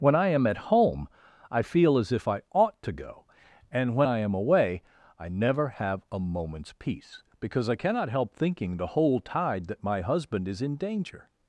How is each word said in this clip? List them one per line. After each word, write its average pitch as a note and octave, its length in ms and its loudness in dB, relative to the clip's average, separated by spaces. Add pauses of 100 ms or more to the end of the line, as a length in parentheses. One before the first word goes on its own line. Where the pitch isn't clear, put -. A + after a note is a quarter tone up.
When C#3 140 6
I F#3+ 140 2
am C#3 180 2
at G#2 100 0 (160)
home G3 340 2 (440)
I A#2 100 0
feel D#3+ 360 4
as A2+ 120 0
if A#2 160 -2
I G#2 140 -2 (140)
ought G#3 300 2
to F3+ 100 -6
go, - 320 -14 (440)
and B2+ 260 0
when C#3 120 4
I B2 160 2
am G#2 140 0
away G2+ 500 2 (340)
I E2 120 -12
never C3 400 0
have G2 420 -4
a G2+ 80 -6
moment's E2+ 580 -6
peace, - 460 -8 (160)
because A2+ 300 -2
I A#2 80 0
cannot G3+ 320 -2
help B2+ 260 -2
thinking D#3 400 -2
the F2 120 -4
whole C#3+ 340 2
tide A#2+ 460 -4
that - 180 -10
my G2+ 160 0
husband G#2 480 -2
is G2 120 -6
in C#3+ 140 -2
danger. G3 540 -8 (200)